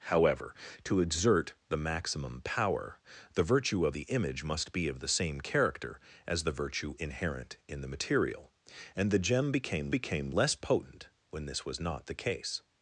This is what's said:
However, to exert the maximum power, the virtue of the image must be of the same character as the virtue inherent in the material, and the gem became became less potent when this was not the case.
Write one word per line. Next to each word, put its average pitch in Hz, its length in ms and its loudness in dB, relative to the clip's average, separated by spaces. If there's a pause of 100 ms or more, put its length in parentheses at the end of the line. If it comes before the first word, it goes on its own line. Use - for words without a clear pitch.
However, 82 500 4 (300)
to 98 140 4
exert 85 540 4 (160)
the 78 80 0
maximum 76 680 -4
power, - 560 -2 (360)
the - 80 4
virtue 101 420 4
of 71 100 2
the 73 100 -4
image 71 420 -2
must 78 260 -2
be 87 160 0
of 67 140 -4
the 69 80 -6
same 76 320 0
character - 580 -2 (260)
as 82 200 -2
the 78 80 2
virtue 71 460 -4
inherent 73 580 -6 (100)
in 73 140 -8
the 67 80 -6
material, 69 640 -2 (440)
and 98 160 2
the 101 80 6
gem 123 320 2
became 85 400 -2
became 73 420 -2
less 113 240 2
potent - 540 -2 (240)
when 76 140 -6
this 69 200 -8
was 65 140 -6
not 82 260 -4
the 85 80 -10
case. - 480 -4 (200)